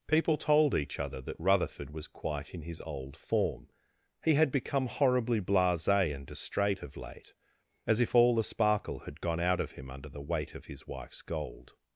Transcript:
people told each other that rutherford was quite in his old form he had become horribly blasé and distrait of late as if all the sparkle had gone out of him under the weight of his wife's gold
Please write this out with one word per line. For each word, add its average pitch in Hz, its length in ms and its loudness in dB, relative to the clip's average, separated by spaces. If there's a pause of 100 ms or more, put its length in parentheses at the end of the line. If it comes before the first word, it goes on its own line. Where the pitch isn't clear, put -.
people 156 300 2
told 151 380 4
each 76 240 -2
other 69 220 -4
that 73 180 -6
rutherford 85 520 2
was 76 160 -6
quite 73 460 -4
in 85 100 -6
his 82 180 -6
old 69 340 -6
form 80 540 -2 (540)
he 160 100 2
had 147 180 2
become 131 360 -2
horribly 120 540 2
blasé 92 720 2
and 69 140 -8
distrait 101 540 -2
of 71 160 -10
late - 360 -12 (540)
as 113 120 4
if 120 140 2
all 120 220 6
the 113 80 2
sparkle 107 560 2
had - 220 -10
gone 85 180 0
out 87 200 2
of 78 120 -2
him 67 180 -10
under 67 200 -10
the 71 120 -8
weight 78 320 -2
of 69 120 -10
his 71 200 -10
wife's 65 360 -8
gold 64 540 -6 (200)